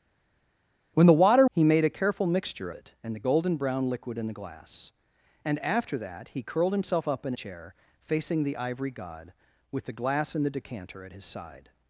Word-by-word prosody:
When 165 +2 +8
the 170 - +12
water 205 +11 +8
he 165 - +3
made 155 0 +6
a 155 - +2
careful 195 0 -1
mixture 170 - -2
it - - -20
and 115 -1 -7
the 110 +3 -9
golden 165 +6 +2
brown 130 -2 -2
liquid 120 -2 -6
in 110 - -4
the 110 - -6
glass; 100 -4 -13 0.5
and 150 -1 -1
after 220 -9 -1
that 95 -7 -11
he 135 - -8
curled 175 - -1
himself 185 -5 -1
up 145 0 -3
in 130 -2 -3
chair 95 -9 -11 0.3
facing 155 0 -2
the 140 -2 -4
ivory 125 +2 -5
god, 85 -6 -14 0.4
with 135 - -6
the - - -9
glass 135 +7 -2
and 150 -2 0
the 145 - -1
decanter 115 -9 -10
at 95 -1 -16
his 95 0 -12
side. - - -12
135 Hz, 195 wpm, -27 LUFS, 115-160 Hz, 0.5 s, the